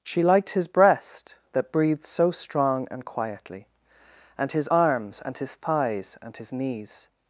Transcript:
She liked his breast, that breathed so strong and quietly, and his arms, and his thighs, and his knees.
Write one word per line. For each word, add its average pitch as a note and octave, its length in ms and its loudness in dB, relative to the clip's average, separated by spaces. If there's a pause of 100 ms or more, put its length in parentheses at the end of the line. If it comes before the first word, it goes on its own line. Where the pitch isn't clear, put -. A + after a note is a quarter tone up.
She - 200 -2
liked F#3+ 260 4
his F3+ 180 -2
breast, - 680 2 (160)
that C3 200 -2
breathed D#3 340 0
so F3 260 2
strong C3+ 580 -2
and B2+ 160 -12
quietly, G2+ 640 -8 (680)
and C3+ 160 -4
his D3+ 180 -2
arms, C#3 560 2
and C3 140 -10
his C3+ 160 -8
thighs, B2 680 -4
and A2+ 160 -16
his A2+ 160 -14
knees. B2+ 560 -8 (220)